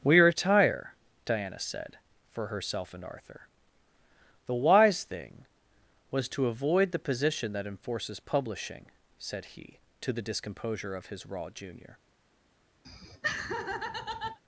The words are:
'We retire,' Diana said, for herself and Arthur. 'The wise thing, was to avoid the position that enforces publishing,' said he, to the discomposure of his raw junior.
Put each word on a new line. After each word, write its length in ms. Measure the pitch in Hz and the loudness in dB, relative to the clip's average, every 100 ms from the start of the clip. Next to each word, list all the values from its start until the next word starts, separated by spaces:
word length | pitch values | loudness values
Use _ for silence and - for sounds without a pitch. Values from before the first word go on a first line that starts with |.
'We 160 | 139 170 | 8 10
retire,' 760 | 170 170 185 208 147 - - - _ _ | 8 6 4 6 6 4 -8 -20 _ _
Diana 340 | - 110 98 92 | -2 -2 -2 -8
said, 380 | - 50 - - _ _ _ | -8 -8 -10 -14 _ _ _
for 140 | - 104 | -8 -6
herself 460 | 104 - 101 92 | -6 -4 -6 -6
and 120 | 90 | -10
Arthur. 440 | 87 - - - - _ _ _ _ _ _ _ _ _ - | -12 -12 -16 -20 -20 _ _ _ _ _ _ _ _ _ -4
'The 80 | |
wise 480 | 123 143 196 220 180 | 2 8 8 8 4
thing, 420 | - 90 65 - - _ _ _ _ _ _ | -8 -12 -12 -18 -20 _ _ _ _ _ _
was 180 | 135 127 | -4 -2
to 200 | - 127 | 0 -2
avoid 440 | 117 139 180 196 | 0 0 2 2
the 80 | 170 | 0
position 540 | - 123 147 - 110 | -4 0 0 0 -4
that 120 | 101 | -4
enforces 540 | 101 98 - 117 - 104 | -6 -8 -6 -6 -6 -10
publishing,' 720 | - 147 123 98 - - - _ _ _ | -2 -2 -2 -8 -10 -12 -18 _ _ _
said 280 | - 101 | -10 -8
he, 320 | - - - - _ _ | -10 -16 -18 -20 _ _
to 100 | - | -4
the 100 | 117 | -4
discomposure 720 | 107 - 110 98 113 107 101 | -4 -6 -6 -8 -6 -6 -6
of 120 | 95 | -8
his 200 | - 98 | -8 -14
raw 240 | 101 95 85 | -10 -8 -8
junior. 400 | - 98 87 - - _ _ _ _ _ _ _ _ - - - - 605 - - 453 - 392 453 453 453 453 440 453 | -10 -14 -14 -18 -20 _ _ _ _ _ _ _ _ -20 -20 -20 -6 -4 -4 -6 -6 -6 -6 -6 -8 -8 -8 -8 -10